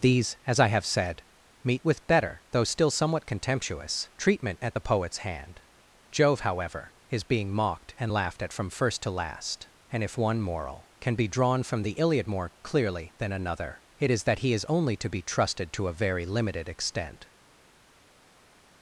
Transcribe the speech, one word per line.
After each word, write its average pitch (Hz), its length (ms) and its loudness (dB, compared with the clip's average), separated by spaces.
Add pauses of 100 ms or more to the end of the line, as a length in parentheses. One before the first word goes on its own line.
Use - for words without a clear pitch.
These, 127 360 4 (100)
as 123 120 2
I 127 80 8
have 104 180 2
said, 90 360 -2 (420)
meet 127 220 0
with 160 220 0
better, 120 340 2 (100)
though 123 120 4
still 156 260 2
somewhat 156 380 0
contemptuous, 104 880 -4
treatment 135 420 0
at 117 160 -4
the - 80 -2
poet's 92 380 0
hand. 82 420 -10 (520)
Jove, 147 280 4
however, 90 520 -4 (180)
is 117 140 -2
being 104 280 0
mocked 101 460 -2
and 110 140 -2
laughed 95 320 -2
at 90 100 -6
from 98 160 -4
first - 340 -2
to 110 80 -2
last, - 580 -6 (220)
and 117 120 -2
if 98 160 -4
one 113 220 2
moral 82 500 -6 (100)
can 117 140 0
be 110 120 2
drawn 127 360 2
from 117 180 -2
the 104 160 -2
Iliad 151 320 2
more 95 240 -2 (120)
clearly 92 560 0
than 104 120 -2
another, 90 520 -4 (140)
it 139 140 2
is 113 140 2
that 110 140 2
he 123 140 2
is 107 120 0
only 156 320 2
to 110 120 -4
be 90 140 -4
trusted - 500 0
to 98 140 -2
a 87 60 -2
very 90 320 0
limited 95 420 -2
extent. - 600 -6 (1500)